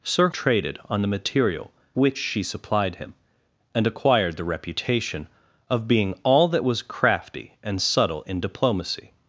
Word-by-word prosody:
Sir 180 +1 +3
Traded 135 - 0
on 105 - -1
the 100 - 0
material 100 -1 -1 0.2
which 135 +1 +3
she 110 -6 -2
supplied 95 0 -2
him, - - -13 0.6
and 115 -1 +2
acquired 115 - +2
the 85 - -6
reputation 85 +2 -3 0.4
of 120 -3 -1
being 105 -5 +2
all 140 +6 +6
that 165 -6 0
was 120 -3 0
crafty - - -1
and 100 -3 -4
subtle 75 - +2
in 95 -2 -6
diplomacy. 100 0 -2
110 Hz, 150 wpm, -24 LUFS, 95-130 Hz, 0.6 s, all